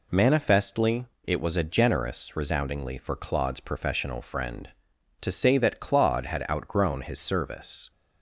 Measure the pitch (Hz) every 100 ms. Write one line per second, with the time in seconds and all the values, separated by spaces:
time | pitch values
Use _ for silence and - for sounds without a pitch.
0 | _ 92 117 151 - 101 - - 113 120
1 | 123 _ - 85 82 85 80 - 120 80
2 | 58 - - - 73 76 69 71 64 65
3 | - 69 - 76 65 64 - 73 73 -
4 | - 60 - 65 62 53 - _ _ _
5 | _ _ - - 127 135 117 - - 143
6 | 101 62 65 78 - 73 - 101 95 67
7 | 67 73 - 92 69 - - - - _
8 | _ _